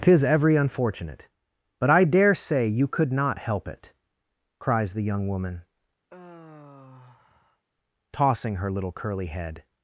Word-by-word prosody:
"'Tis 180 -5 +6
every 155 +2 +4
unfortunate; 120 - -3 0.5
but 125 - +1
I 175 +5 +7
dare 195 +5 +5
say 140 -9 0
you 120 +6 0
could 150 0 -1
not 140 +1 -1
help - - -6
it," - - -15 0.7
cries 110 -4 -1
the 110 - -5
young 100 -1 -3
woman, 95 -2 -6 2.5
tossing 125 -6 0
her 100 +1 -5
little 95 -2 -5
curly 95 -1 -7
head. 80 -1 -10
115 Hz, 130 wpm, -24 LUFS, 95-145 Hz, 2.5 s, I